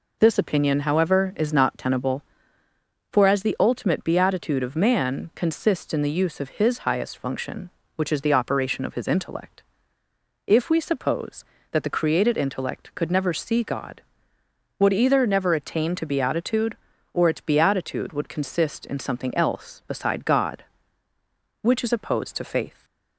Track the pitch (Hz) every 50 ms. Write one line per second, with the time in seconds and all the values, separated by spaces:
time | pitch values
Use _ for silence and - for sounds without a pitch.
0 | _ _ _ _ 214 226 - - 170 - - 147 147 143 139 143 143 151 147 160
1 | 165 165 190 190 190 190 202 - 156 147 156 143 131 - _ - - 131 131 127
2 | 131 135 131 143 _ _ _ _ _ _ _ _ _ _ _ _ _ _ _ _
3 | _ _ - 208 196 190 208 196 - 220 - - 190 226 254 - - 190 156 -
4 | - 165 165 175 185 190 190 175 - - 143 131 127 127 143 151 196 226 247 185
5 | 131 127 135 151 165 165 _ - 175 165 - - - 214 190 - - - - 151
6 | 147 147 151 175 190 170 - - 143 - - - 208 240 240 - - - 123 127
7 | 123 - - - - 123 135 - - - - - 170 175 _ _ _ _ _ -
8 | 151 - 156 139 - 151 143 131 120 - 139 139 131 131 - - 131 123 - 123
9 | 107 - 202 190 - - - - - _ _ - _ _ _ _ _ _ _ _
10 | _ _ _ _ _ _ _ _ _ - 202 247 - - 320 330 - - 320 -
11 | - 143 117 78 - - - - - _ _ _ _ _ - 156 - 147 - -
12 | - 156 156 170 208 240 233 - 143 135 - - 131 131 143 _ _ - _ -
13 | 175 160 175 185 185 185 160 - - - 226 240 220 - 139 110 - - - -
14 | _ _ _ _ _ _ _ _ _ _ _ _ _ _ _ _ 196 196 202 196
15 | 247 262 269 269 254 214 196 196 185 180 165 151 _ - - 165 156 165 180 -
16 | 170 143 143 135 127 127 143 165 - - - 220 220 226 - _ _ _ _ _
17 | _ _ _ 175 175 165 160 - _ - 147 147 160 185 208 196 - - - 120
18 | - - 165 143 151 - - 156 147 - - - 160 147 - - - - - 139
19 | - - 127 - - 127 - 170 165 127 - - - - - - _ _ 131 -
20 | - 113 - - 147 - 147 127 101 78 64 - - _ _ _ _ _ _ _
21 | _ _ _ _ _ _ _ _ _ _ _ _ - 226 254 - - 220 - -
22 | - - 131 110 - - - - 123 - - 127 - 76 _ _ _ _ _ _
23 | _ _ _